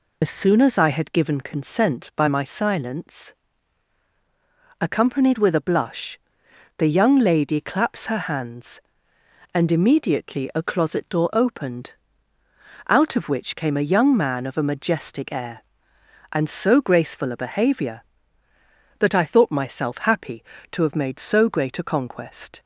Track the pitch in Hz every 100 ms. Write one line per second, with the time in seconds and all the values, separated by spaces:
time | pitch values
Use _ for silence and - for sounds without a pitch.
0 | _ _ 160 - 196 214 269 - 160 143
1 | 156 170 151 143 - 147 139 - 214 139
2 | - - 151 139 139 - 208 185 123 139
3 | - - - _ _ _ _ _ _ _
4 | _ _ _ _ _ _ _ _ 175 -
5 | 247 277 262 247 202 156 - 170 113 -
6 | - - _ _ _ - _ - 156 156
7 | 220 277 214 160 143 151 - 190 226 -
8 | - 220 165 143 120 120 - - _ _
9 | _ _ _ _ _ 175 170 165 196 302
10 | 226 143 - - 131 160 - 185 160 156
11 | - 170 170 226 247 - 135 123 123 -
12 | _ _ _ _ _ _ - - - 233
13 | 311 233 - 131 - - 156 143 147 190
14 | 277 247 139 127 131 156 143 143 - 160
15 | - - 127 139 120 117 _ _ _ _
16 | _ _ - 151 156 - 196 262 226 175
17 | 160 - 131 120 123 - 247 269 127 113
18 | _ _ _ _ _ _ _ _ _ _
19 | 214 196 160 226 233 143 135 - 123 -
20 | - 220 - 113 _ - - - 156 156
21 | 135 131 - 214 226 165 131 - - 151
22 | 123 - 120 - - -